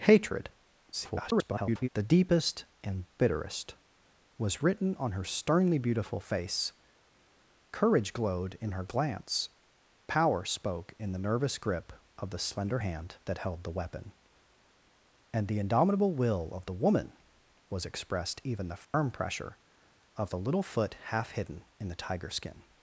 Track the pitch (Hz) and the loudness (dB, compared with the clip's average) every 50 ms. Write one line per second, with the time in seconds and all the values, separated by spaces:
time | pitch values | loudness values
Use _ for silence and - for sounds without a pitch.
0 | - - 220 208 214 - - - - - - _ _ _ _ _ _ _ - - | 10 10 10 10 8 2 -4 -4 -4 -8 -16 _ _ _ _ _ _ _ -10 -10
1 | - - - 82 - - 233 220 - - 98 - 101 104 110 - 131 127 _ 107 | -6 -4 -4 -4 -2 0 0 0 0 0 -4 -2 0 0 0 0 -2 -4 _ -4
2 | 104 110 160 180 185 180 175 170 - - - - - _ _ _ - 104 95 95 | 2 6 6 6 6 6 4 2 2 0 -4 -4 -14 _ _ _ -6 -4 -4 -4
3 | 90 _ _ - 127 110 82 76 80 90 - - - - - _ _ _ _ _ | -6 _ _ 2 2 2 2 0 -4 -6 -8 -10 -10 -12 -16 _ _ _ _ _
4 | _ _ _ _ _ _ _ - 113 101 - - 139 170 190 - 190 190 185 - | _ _ _ _ _ _ _ -2 -2 -2 0 2 2 2 2 2 0 -2 0 -2
5 | 139 117 92 95 90 - - - - - 151 180 185 180 165 139 123 120 117 113 | -4 -2 -2 -2 -4 -4 -4 -2 2 4 4 6 6 6 4 4 2 2 2 0
6 | 98 - - 98 - - 107 92 87 92 - - - - - _ _ _ _ _ | 0 -2 -6 -8 -4 -4 -4 -4 -2 -4 -4 -4 -4 -6 -8 _ _ _ _ _
7 | _ _ _ _ _ _ _ _ _ _ _ _ _ _ - - 202 226 220 135 | _ _ _ _ _ _ _ _ _ _ _ _ _ _ 0 2 4 6 6 4
8 | 104 - - - 113 101 92 90 92 92 - - 117 107 92 95 92 - - 120 | 2 0 -2 -2 0 0 0 0 -2 -4 -6 -6 -6 -4 -4 -4 -6 -2 -2 0
9 | 147 147 101 92 - - - - - - _ _ _ _ _ _ _ _ _ _ | 0 0 -2 -6 -6 -4 -4 -4 -4 -6 _ _ _ _ _ _ _ _ _ _
10 | _ - - 156 165 156 110 90 95 - - - - 107 90 85 87 - - - | _ -2 2 2 4 4 2 0 -2 -4 -6 -4 -2 -4 -4 -4 -8 -12 -10 -6
11 | 110 98 92 92 95 104 113 123 143 135 - - - 110 92 80 - - - - | -6 -4 -4 -2 0 0 2 2 2 0 -2 -2 -2 -2 -2 -2 -4 -8 -20 -20
12 | _ _ _ - - 95 95 87 - - - 104 101 101 123 127 110 92 82 78 | _ _ _ -10 -8 -8 -6 -4 -4 -4 -4 -2 -2 -2 -2 -2 -2 -2 -4 -4
13 | 85 90 - - _ - 90 - - 98 87 87 87 87 82 92 82 - - - | -8 -10 -14 -12 _ -6 -6 -4 -4 -6 -6 -4 -8 -6 -4 -4 -6 -6 -8 -10
14 | - 101 - _ _ _ _ _ _ _ _ _ _ _ _ _ _ _ _ _ | -12 -14 -18 _ _ _ _ _ _ _ _ _ _ _ _ _ _ _ _ _
15 | _ _ _ _ _ _ - 113 104 98 107 104 101 98 117 120 165 196 - 190 | _ _ _ _ _ _ -2 0 0 0 0 0 0 4 4 6 6 6 4 4
16 | 208 196 170 131 123 117 104 90 80 - - 92 - - 92 92 127 196 214 117 | 2 2 2 2 2 4 4 2 0 -4 -8 -8 -8 -8 -4 2 4 4 4 4
17 | - - - - - _ _ _ _ _ _ _ _ _ 101 92 87 82 - - | 0 -2 -14 -20 -20 _ _ _ _ _ _ _ _ _ -6 -6 -6 -6 -8 -10
18 | - - 98 90 87 - - - _ 135 117 101 98 85 82 - - _ - 151 | -6 -4 -4 -2 -2 -4 -8 -6 _ -6 -4 -4 -4 -6 -8 -10 -8 _ 0 0
19 | 151 123 - - 87 90 - - - - - _ _ _ _ _ _ _ _ _ | 0 0 -2 -4 -4 -4 -4 -6 -8 -10 -12 _ _ _ _ _ _ _ _ _
20 | _ _ _ - 107 - - 90 98 127 160 196 190 - - 117 110 - - - | _ _ _ -4 -4 -2 -2 -2 -2 0 0 0 -2 0 0 0 0 0 -2 -10
21 | - - 113 110 110 - - 117 92 - 76 90 - _ _ _ 110 92 85 - | -8 -4 -2 -2 -2 -2 -4 -6 -6 -4 -8 -12 -14 _ _ _ -8 -8 -6 -8
22 | - - 92 90 82 80 - - - 85 - - - _ _ _ | -6 -6 -6 -6 -6 -8 -8 -8 -8 -10 -14 -14 -20 _ _ _